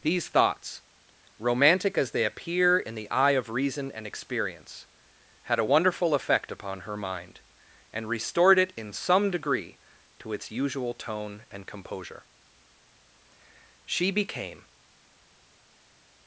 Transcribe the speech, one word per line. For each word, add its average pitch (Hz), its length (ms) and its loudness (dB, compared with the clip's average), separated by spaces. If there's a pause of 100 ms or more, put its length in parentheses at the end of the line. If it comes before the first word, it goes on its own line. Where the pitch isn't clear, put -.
These 180 280 0
thoughts, - 520 2 (560)
romantic 139 600 4
as 139 140 0
they 117 140 2
appear 180 540 2
in 113 160 -6
the 107 160 -8
eye 135 200 4
of 127 200 0
reason 135 400 -2
and 107 160 -10
experience, 101 800 -6 (560)
had 117 160 2
a 113 60 2
wonderful 160 520 4
effect 131 360 0
upon 95 300 -8
her 104 140 -8
mind, 92 460 -8 (500)
and 110 160 -6
restored 175 500 4
it - 200 0
in 107 160 -10
some 196 360 2
degree 139 480 -2 (420)
to 110 120 -8
its 104 200 -6
usual 127 420 -2
tone 107 560 -8
and 98 180 -12
composure. 95 580 -10 (1600)
She - 240 0
became 120 600 -4 (1600)